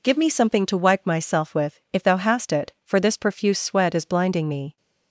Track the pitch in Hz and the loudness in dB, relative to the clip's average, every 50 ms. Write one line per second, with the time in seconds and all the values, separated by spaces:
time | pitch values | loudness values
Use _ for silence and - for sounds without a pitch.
0 | - 254 269 302 320 311 - - 233 220 - 208 190 - 202 180 175 185 190 190 | 2 2 2 2 2 0 2 2 0 2 2 0 0 0 -2 2 4 2 2 2
1 | _ 185 165 160 160 - - 160 156 - - 156 147 147 _ _ _ _ - 185 | _ -2 -2 -2 -2 -2 -2 -2 -2 -2 -2 -2 -2 -2 _ _ _ _ -6 0
2 | - 196 185 185 190 220 233 247 - - 156 147 - - _ _ _ - - 196 | 2 2 0 2 2 0 0 0 -2 -2 -2 -2 -2 -6 _ _ _ -2 0 2
3 | 190 214 - - - 208 - - - 202 196 - - - - 196 185 170 - - | 2 0 -2 0 -2 -4 -2 0 0 0 0 0 -4 -2 0 0 0 2 0 -2
4 | - _ 180 175 180 185 180 170 160 151 147 139 139 143 _ _ _ _ _ _ | -4 _ -2 0 0 0 -2 -2 -4 -4 -4 -6 -8 -10 _ _ _ _ _ _
5 | _ _ | _ _